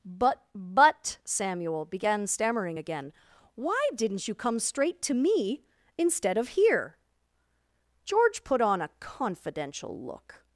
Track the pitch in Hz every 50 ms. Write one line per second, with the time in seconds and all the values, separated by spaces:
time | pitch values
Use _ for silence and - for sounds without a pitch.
0 | _ 185 180 180 247 254 - - _ _ _ 202 185 180 185 262 285 311 - _
1 | - - - - _ - - - 202 190 185 180 170 165 160 156 156 165 190 190
2 | - 208 214 208 208 190 - - 214 226 233 226 190 175 165 156 151 - 160 147
3 | 135 143 _ _ _ _ - - _ _ _ - 247 320 415 523 587 571 302 214
4 | 226 220 196 190 - - 202 - - 247 233 226 - - - 277 277 339 349 _
5 | - - 269 240 269 359 440 359 208 190 262 - _ _ _ _ _ _ _ -
6 | 339 349 - - - 190 185 220 247 254 - 370 403 453 269 180 - - - _
7 | _ _ _ _ _ _ _ _ _ _ _ _ _ _ _ _ _ _ _ _
8 | _ - 392 440 480 453 - - _ - 269 240 233 208 196 180 156 - _ _
9 | - - - - 269 214 175 - - 156 139 156 147 139 143 - - - - -
10 | 123 123 - - _ - - - _ _ _